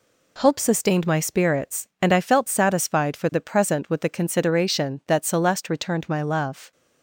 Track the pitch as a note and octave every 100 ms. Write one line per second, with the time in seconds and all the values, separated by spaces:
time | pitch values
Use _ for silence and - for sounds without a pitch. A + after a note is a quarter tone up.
0 | _ _ _ - C4+ C#4+ - G#3+ - F#3
1 | E3+ D#3 - - F3 C#3 - - - _
2 | F3+ F3+ - C4+ - - G3 F#3 - D#3+
3 | D3 - E3 E3 - G#3 G3+ D3 - D#3+
4 | E3 - E3+ - E3 E3+ F#3 - C#3+ C#3
5 | - D#3 - E3+ F3 F#3+ - D#3+ - E3+
6 | - D3+ D3 D#3 C#3 C3 - _ _ _